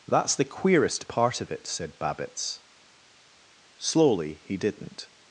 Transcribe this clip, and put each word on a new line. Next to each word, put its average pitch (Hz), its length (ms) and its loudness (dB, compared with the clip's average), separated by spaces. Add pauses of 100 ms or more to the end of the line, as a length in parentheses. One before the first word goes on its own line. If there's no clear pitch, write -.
"That's - 280 2
the 139 100 2
queerest - 640 2
part 120 340 0
of 95 100 -6
it," - 160 -10
said - 320 -8
Babbitts - 600 -6 (1200)
slowly, 95 600 2
"he 98 140 -4
didn't." - 520 -6 (200)